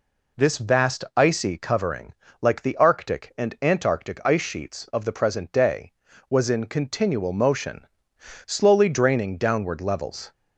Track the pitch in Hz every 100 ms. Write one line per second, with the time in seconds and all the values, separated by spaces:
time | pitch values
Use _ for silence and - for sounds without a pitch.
0 | _ _ _ - 147 - 110 131 131 -
1 | - - 151 160 104 82 - 117 92 65
2 | 57 _ _ _ 120 117 131 - 160 165
3 | - 78 - - 117 - 143 185 107 82
4 | - 95 131 160 - - 71 - - 117
5 | 107 - 110 101 87 127 120 57 - _
6 | _ - _ 131 117 117 113 151 139 -
7 | 220 123 90 92 131 139 - - _ _
8 | _ _ - - - - 202 202 202 131
9 | 127 131 101 90 113 113 92 82 92 95
10 | 65 - - _ _